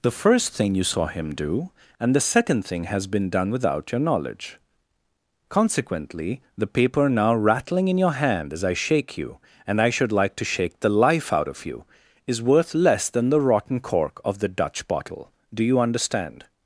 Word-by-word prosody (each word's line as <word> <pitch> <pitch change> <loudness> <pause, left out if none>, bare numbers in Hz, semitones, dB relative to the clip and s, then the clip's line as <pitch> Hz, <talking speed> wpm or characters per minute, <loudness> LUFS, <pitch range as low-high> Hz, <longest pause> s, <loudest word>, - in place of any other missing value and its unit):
The 120 - +2
first 230 - +3
thing 100 -2 -1
you 95 -1 0
saw 90 - 0
him 75 -2 -7
do, 100 - -4 0.3
and 120 +3 +2
the 145 - +4
second 235 - +2
thing 85 -2 -6
has 100 +1 -3
been 95 -1 -2
done 95 +2 -1
without 125 +2 -2
your 120 +2 -1
knowledge. 160 +1 -3 0.9
Consequently, 195 - -2 0.2
the - - -1
paper 130 +4 +2
now 115 -3 +3
rattling 115 - +1
in 185 0 +1
your 180 -3 +3
hand 120 - -1
as 80 +2 -8
I 90 -2 +1
shake 150 - 0
you - - -9 0.3
and 100 +2 -1
I 115 +2 +4
should 125 -1 0
like 100 -2 +1
to - - -4
shake - - -2
the - - +2
life 150 +9 +3
out - - +1
of - - -11
you - - -10 0.4
is 120 -2 -3
worth 150 +8 +3
less 165 +3 +3
than 120 +1 0
the 150 +1 +4
rotten 125 -1 +1
cork - - -2
of 100 0 -3
the 105 - 0
Dutch 95 - -4
bottle, - - -6 0.2
do 110 +1 -1
you 125 +2 +3
understand? 120 -1 -2
120 Hz, 195 wpm, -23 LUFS, 100-145 Hz, 0.9 s, the